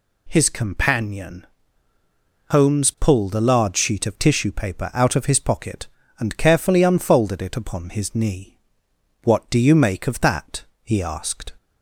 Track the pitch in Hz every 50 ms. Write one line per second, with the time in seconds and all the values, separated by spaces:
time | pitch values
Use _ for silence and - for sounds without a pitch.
0 | _ _ _ _ _ - - 160 143 - - - 120 101 87 - - - 135 117
1 | 110 104 101 98 92 82 87 90 - _ _ _ _ _ _ _ _ _ _ _
2 | _ _ _ _ _ _ _ _ _ _ - 147 139 139 147 147 135 - _ _
3 | - - 147 117 101 95 95 107 113 123 131 120 110 98 90 - - - 110 95
4 | - 110 - _ - 156 143 - - 104 - - - 98 87 - 95 92 - 120
5 | 127 127 - 135 - - 139 - _ - 120 - - 98 - _ - - _ _
6 | _ _ _ _ 120 104 - - - 160 165 160 - - 185 180 180 180 180 170
7 | - - 170 131 110 90 101 87 95 92 - 123 110 - - 90 85 90 - 110
8 | 101 - - 113 113 107 95 92 98 - _ _ _ _ _ _ _ _ _ _
9 | _ _ _ _ _ 117 110 - _ _ - 120 120 139 160 160 135 104 95 -
10 | - 139 120 - - 147 98 73 - _ - - - _ _ _ _ - 113 101
11 | 87 82 78 76 - - - _ - - - - _ _ _ _